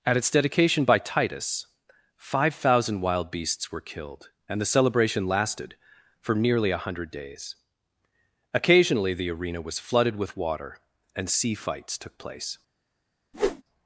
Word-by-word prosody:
At 125 0 +3
its 125 - +1
dedication 150 +2 +4
by - - +7
Titus, - - -2 0.5
five 145 +3 0
thousand 120 -7 +2
wild 90 -2 -1
beasts 85 -3 -3
were - - -9
killed, - - -13 0.2
and 100 - -4
the 105 - -2
celebration 115 -5 +3
lasted 100 +3 -2 0.4
for - - -1
nearly 115 -2 +2
a 90 -1 -3
hundred 85 -4 -7
days. 70 -1 -11 1.0
Occasionally 175 - +5
the 90 0 -4
arena 85 0 -6
was 80 0 -6
flooded 120 -2 +1
with 100 -2 -6
water, 75 -4 -6 0.4
and 95 -1 -5
sea 115 +3 +2
fights 105 - -6
took - - -16
place. - - -9
105 Hz, 140 wpm, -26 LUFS, 90-125 Hz, 1.0 s, by